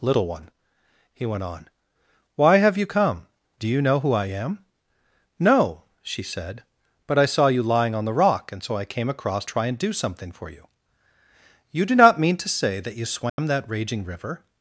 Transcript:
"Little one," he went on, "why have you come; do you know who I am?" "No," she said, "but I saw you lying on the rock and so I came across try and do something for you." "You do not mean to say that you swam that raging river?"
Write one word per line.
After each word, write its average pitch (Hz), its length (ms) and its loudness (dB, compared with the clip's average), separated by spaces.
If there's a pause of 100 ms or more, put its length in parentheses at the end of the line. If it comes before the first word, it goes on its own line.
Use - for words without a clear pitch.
"Little 120 260 2
one," 82 220 -10 (640)
he - 120 -8
went 104 180 -4
on, 82 260 -10 (680)
"why 160 220 6
have 202 200 4
you 202 100 -2
come; 151 400 -2 (320)
do 110 80 -6
you 131 140 0
know 139 180 2
who 139 140 0
I 101 120 0
am?" 104 400 -8 (720)
"No," 175 460 2 (180)
she - 220 -10
said, 92 400 -10 (420)
"but 143 140 2
I 143 80 6
saw 143 200 2
you 123 140 2
lying 117 320 2
on 107 120 -4
the 110 80 -2
rock 151 380 2
and 98 120 -12
so 113 120 -6
I 101 100 -4
came 120 240 -4
across 101 360 -4
try 117 240 -4
and 123 120 -6
do 208 140 -2
something 92 400 -8
for 82 160 -14
you." - 180 -20 (1040)
"You 165 140 0
do 240 100 0
not 233 240 8
mean 170 180 2
to - 120 -8
say 98 320 -2
that 110 160 -10
you 113 80 -6
swam 120 420 -6
that 139 220 -2
raging 110 340 -4
river?" 90 400 -10 (180)